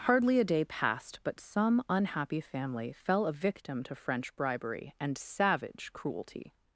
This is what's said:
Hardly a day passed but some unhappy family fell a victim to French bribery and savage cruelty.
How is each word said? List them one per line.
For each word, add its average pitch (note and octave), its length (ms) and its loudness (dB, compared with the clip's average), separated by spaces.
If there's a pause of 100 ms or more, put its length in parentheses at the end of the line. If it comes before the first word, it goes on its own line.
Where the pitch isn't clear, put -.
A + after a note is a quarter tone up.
Hardly B3+ 340 6
a A#3+ 40 4
day D#3+ 220 2
passed - 580 -2
but - 160 -6
some A3+ 480 2
unhappy E3 540 0
family B2+ 500 -4
fell F#3+ 360 0
a D#3+ 40 0
victim D3 520 -4
to - 100 -10
French B2+ 420 -4
bribery B2 640 -4
and C#3+ 160 -2
savage - 760 0
cruelty. - 600 -8 (220)